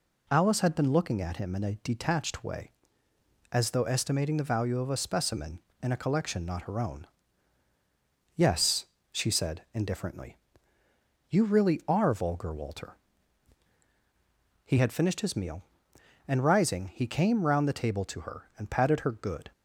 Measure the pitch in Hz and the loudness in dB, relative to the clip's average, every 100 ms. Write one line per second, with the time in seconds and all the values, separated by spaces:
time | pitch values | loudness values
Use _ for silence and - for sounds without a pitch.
0 | _ _ _ 147 196 208 175 160 143 151 | _ _ _ 4 4 4 2 2 4 4
1 | - 107 92 87 95 92 101 104 - 117 | 2 -2 -2 -4 -4 -2 -2 -4 -4 -2
2 | - 170 - - - - - _ _ _ | 0 0 -2 -8 -8 -8 -12 _ _ _
3 | _ _ _ _ _ 123 117 127 120 123 | _ _ _ _ _ 0 2 0 0 0
4 | - 139 143 156 143 117 120 123 127 139 | 0 -2 0 -2 0 0 0 -2 -2 -4
5 | - 180 - - 76 90 _ _ - - | -2 -2 -2 -4 -8 -12 _ _ -4 -2
6 | 131 151 - 92 85 90 - 104 110 69 | 0 -2 -2 -6 -4 -6 -6 -4 -4 -8
7 | 80 _ _ _ _ _ _ _ _ _ | -16 _ _ _ _ _ _ _ _ _
8 | _ _ _ - 165 85 - - - _ | _ _ _ 2 2 4 0 0 -6 _
9 | _ - 110 - 85 82 _ 113 101 95 | _ -4 -2 0 -2 -6 _ -4 -4 -4
10 | 92 - 64 - _ _ _ _ _ _ | -6 -8 -16 -18 _ _ _ _ _ _
11 | _ _ _ 175 220 214 196 156 - 180 | _ _ _ 0 4 4 4 2 2 2
12 | 196 110 87 87 85 76 71 - - - | 4 2 -2 -4 -6 -6 -8 -10 -14 -18
13 | _ _ _ _ _ _ _ _ _ _ | _ _ _ _ _ _ _ _ _ _
14 | _ _ _ _ _ _ _ 127 127 - | _ _ _ _ _ _ _ 2 2 2
15 | 175 - 196 110 87 80 - _ _ _ | 0 0 -4 -4 -6 -8 -14 _ _ _
16 | _ _ - 131 139 202 170 92 95 - | _ _ -2 2 4 4 2 -2 -6 -4
17 | 120 - 196 233 156 143 143 - 117 101 | -4 2 2 4 2 2 2 0 -2 -2
18 | 95 95 - - - - 104 - 131 151 | -4 -8 -10 -14 -16 -12 -4 2 2 2
19 | 135 110 104 80 - _ | 0 -4 -6 -6 -10 _